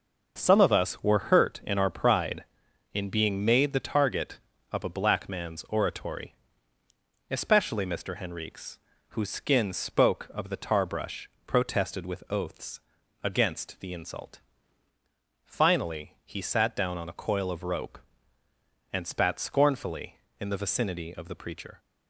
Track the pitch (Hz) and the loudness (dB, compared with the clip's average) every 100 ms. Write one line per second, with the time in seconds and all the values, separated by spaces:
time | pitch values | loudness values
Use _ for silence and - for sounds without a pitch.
0 | _ _ _ - - 208 165 101 90 - | _ _ _ -4 4 6 8 6 2 0
1 | 104 104 - 180 113 - - 98 95 - | 2 2 6 4 4 -2 -2 2 0 2
2 | 123 101 80 80 - _ _ _ _ - | 2 2 0 -6 -12 _ _ _ _ -6
3 | 101 107 107 98 104 120 143 135 - 147 | -2 2 2 2 4 4 2 -2 -2 2
4 | 139 90 76 - _ _ _ 101 92 95 | 2 0 -6 -10 _ _ _ -6 -4 0
5 | 104 95 - 95 85 82 - 110 98 - | 2 2 -2 -6 -6 -8 -4 0 0 -2
6 | 85 78 - _ _ _ _ _ _ _ | -8 -8 -10 _ _ _ _ _ _ _
7 | _ _ _ - - 208 - 107 92 87 | _ _ _ -6 4 4 4 -2 0 -2
8 | - 87 90 85 80 - - - _ _ | -6 -8 -8 -8 -10 -12 -16 -18 _ _
9 | _ - 104 - - 131 101 90 - - | _ -4 -4 -6 2 2 2 -4 -2 4
10 | 123 92 - - 95 98 - 104 90 80 | 4 4 -6 -10 -6 -8 0 2 2 -4
11 | 78 - - _ - 123 123 - 95 95 | -6 -10 -14 _ 0 0 2 -2 -2 -4
12 | 87 95 - 104 82 - - - _ _ | -6 -8 -4 -4 -4 -8 -14 -16 _ _
13 | _ _ 104 95 104 78 - - 92 87 | _ _ -2 2 0 0 -14 -12 -10 -8
14 | 80 50 - - _ _ _ _ _ _ | -8 -10 -12 -18 _ _ _ _ _ _
15 | _ _ _ _ _ - 160 175 87 78 | _ _ _ _ _ 2 2 4 0 -6
16 | 76 _ _ 98 - 113 113 - 92 87 | -10 _ _ -8 -2 0 0 0 -2 -2
17 | 82 - - 101 92 87 90 87 62 - | -6 -6 -2 0 0 -4 -2 -4 -4 -12
18 | _ _ _ _ _ _ _ _ _ 95 | _ _ _ _ _ _ _ _ _ -6
19 | 87 - 92 - - - 143 135 92 78 | -4 0 0 0 -2 4 4 2 -6 -6
20 | - _ _ _ 101 98 98 - 107 87 | -10 _ _ _ -4 -2 -2 -2 -2 -2
21 | 82 87 82 87 87 82 - - _ _ | -6 -10 -10 -8 -8 -10 -14 -18 _ _